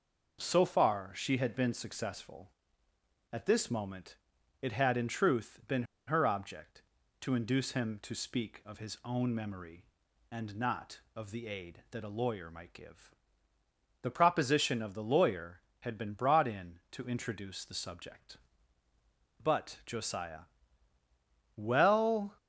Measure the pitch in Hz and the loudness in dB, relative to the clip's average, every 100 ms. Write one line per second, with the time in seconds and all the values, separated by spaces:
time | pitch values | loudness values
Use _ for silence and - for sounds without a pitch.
0 | _ _ _ - - 175 175 185 123 101 | _ _ _ -10 2 4 4 6 4 4
1 | 92 92 - 131 127 107 123 117 104 - | -6 -8 0 2 2 2 0 0 -8 -6
2 | 107 95 - 71 92 _ _ _ _ _ | -6 -6 -14 -16 -18 _ _ _ _ _
3 | _ _ _ 117 - 220 - 117 101 92 | _ _ _ -6 2 2 2 -2 -2 -8
4 | - - _ _ _ _ 131 107 135 123 | -14 -20 _ _ _ _ -6 2 2 2
5 | 117 - 190 123 - - - 131 117 _ | -2 2 4 2 -2 -20 -4 -4 -4 _
6 | - 160 131 101 - 78 - - _ _ | -2 2 2 0 -4 -12 -16 -20 _ _
7 | _ _ - 123 110 131 127 131 113 107 | _ _ 0 0 2 0 2 -2 -2 -4
8 | - 110 - 127 107 - 98 90 107 - | -8 -8 -4 -4 -4 -10 -16 -12 -10 -10
9 | 120 123 123 113 107 92 85 87 _ _ | -4 0 0 0 -4 -8 -10 -16 _ _
10 | _ _ _ 117 110 101 123 98 - - | _ _ _ -8 -8 -2 -2 -2 -6 -18
11 | _ - 101 117 113 101 87 - _ 117 | _ -12 -8 -8 -8 -8 -10 -16 _ -10
12 | 104 104 123 104 82 82 87 - 78 80 | -8 -2 -2 -2 -10 -14 -16 -16 -18 -20
13 | - _ _ _ _ _ _ _ _ _ | -20 _ _ _ _ _ _ _ _ _
14 | 127 - 175 170 127 147 - 120 110 98 | -6 6 6 6 4 4 4 0 -4 -6
15 | 107 147 165 90 85 90 _ _ 120 107 | 2 6 6 2 -8 -14 _ _ -6 -4
16 | 107 101 131 156 135 101 87 87 _ - | -6 0 4 6 4 -4 -10 -16 _ -10
17 | 120 123 - 101 98 - - - - 85 | -4 -2 -2 -6 -8 -10 -10 -8 -8 -10
18 | - - - - _ _ _ _ _ _ | -14 -16 -20 -20 _ _ _ _ _ _
19 | _ _ _ _ 131 139 - - - 117 | _ _ _ _ 0 0 -2 -16 -8 -6
20 | - 101 87 80 - _ _ _ _ _ | -4 -6 -6 -10 -16 _ _ _ _ _
21 | _ _ _ _ _ - 107 127 180 214 | _ _ _ _ _ -8 0 6 6 6
22 | 220 220 202 - | 4 0 -2 -8